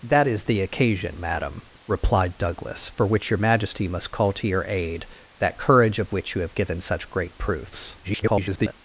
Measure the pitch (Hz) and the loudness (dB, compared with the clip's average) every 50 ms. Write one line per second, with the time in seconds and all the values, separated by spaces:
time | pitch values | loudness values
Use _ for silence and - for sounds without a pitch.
0 | - 117 147 143 147 139 113 101 - - 117 101 95 95 - - 131 117 104 90 | 0 4 4 4 6 4 2 0 0 0 0 0 0 -2 0 2 2 2 2 0
1 | 87 85 76 87 85 82 85 76 71 71 76 - - - - - - - 101 - | -2 -6 -6 -6 -4 -4 -4 -4 -4 -6 -8 -12 -16 -18 -20 -18 -4 -4 -2 0
2 | - - 117 95 92 90 90 - 101 85 82 - - 55 - - - - - - | 2 2 4 2 2 0 -2 -2 -4 -4 -4 -4 -8 -8 -4 -4 -4 -4 0 0
3 | 98 98 110 98 - - 113 98 107 110 113 110 107 - - - 104 90 87 85 | 2 2 2 0 2 0 0 2 4 4 4 2 2 -2 -2 -2 -2 -2 -2 -4
4 | - - - - 110 101 95 - - 104 92 95 - - 104 92 87 82 82 82 | -4 -6 0 0 0 0 0 0 -2 0 0 0 -2 -2 -2 -2 -2 -4 -6 -8
5 | - - - - - - - - 104 90 - - - - 135 127 117 110 104 - | -10 -14 -18 -20 -20 -20 -4 -2 -2 -2 -2 0 4 6 6 8 6 6 2 0
6 | 101 - - 95 - - - 98 85 82 - - 101 - 85 85 - - 90 82 | -2 -2 -2 -4 -4 -2 -4 -4 -4 -2 -2 -2 -2 -2 -2 -4 -2 -2 -2 -2
7 | - - - 95 87 90 - - - - 92 71 - - - - - - - - | -4 -6 -4 -4 -4 -4 -6 -6 -4 -4 -2 -4 -6 -6 -2 -2 -2 -2 -2 -6
8 | - 95 104 - - 110 110 98 92 101 92 - 113 101 - - | -6 -6 -4 0 0 2 2 2 0 -2 -2 0 -2 -2 -2 -8